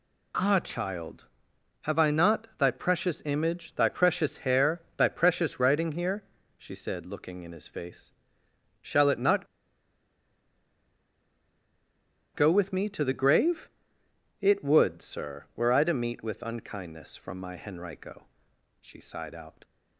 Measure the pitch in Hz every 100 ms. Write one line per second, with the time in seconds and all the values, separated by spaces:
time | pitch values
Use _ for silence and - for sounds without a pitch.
0 | _ _ _ - 196 196 - - 98 90
1 | 82 82 - _ _ _ _ _ - 147
2 | 151 151 180 220 - _ 135 - - 175
3 | 185 - 151 147 160 175 - - 113 -
4 | 180 - 151 - 135 127 143 170 _ -
5 | 127 - 180 - 165 - 127 147 165 151
6 | 175 208 _ _ _ _ - 95 - 90
7 | 92 95 - 90 85 82 - 92 87 -
8 | - _ _ _ _ _ _ _ - 147
9 | 143 131 131 190 - _ _ _ _ _
10 | _ _ _ _ _ _ _ _ _ _
11 | _ _ _ _ _ _ _ _ _ _
12 | _ _ _ - 151 190 185 185 208 -
13 | 131 - 135 165 311 339 - _ _ _
14 | _ _ _ _ 190 196 139 151 101 85
15 | - - 73 71 - - 120 127 160 139
16 | 120 120 113 101 113 117 - 104 87 80
17 | - - - 92 92 87 107 90 87 76
18 | - - _ _ _ _ _ _ - -
19 | - 85 80 82 80 _ - _ _